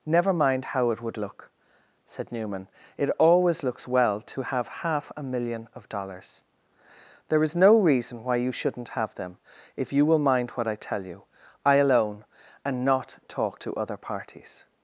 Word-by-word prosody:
"Never 175 +5 +3
mind 135 -5 +2
how 125 -4 0
it 115 - -6
would 115 -1 -6
look," 105 -2 -9 0.5
said - - -10
Newman. 100 -5 -6 0.3
"It 140 - -1
always 170 -1 +5
looks 125 -1 -4
well 125 -5 +2
to 130 +2 -7
have 125 -3 -4
half 155 -3 -2
a 150 - -8
million 120 -3 -4
of 125 -4 -17
dollars. 95 -3 -9 0.9
There 155 0 +3
is 155 +1 0
no 195 +6 +8
reason 125 - +2
why 125 -1 +1
you 125 +1 -1
shouldn't 120 +1 -4
have 110 -3 -3
them 90 0 -9 0.4
if - - -5
you 145 +1 +4
will 160 0 +5
mind 130 -4 +2
what 120 -3 -3
I 110 - -1
tell 100 -2 -5
you, 90 -2 -13 0.4
I 140 0 +7
alone, 115 -7 +3 0.4
and 130 -2 -2
not 135 -1 0
talk - - -3
to - - -6
other - - -4
parties." - - -10
125 Hz, 180 wpm, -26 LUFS, 115-145 Hz, 0.9 s, no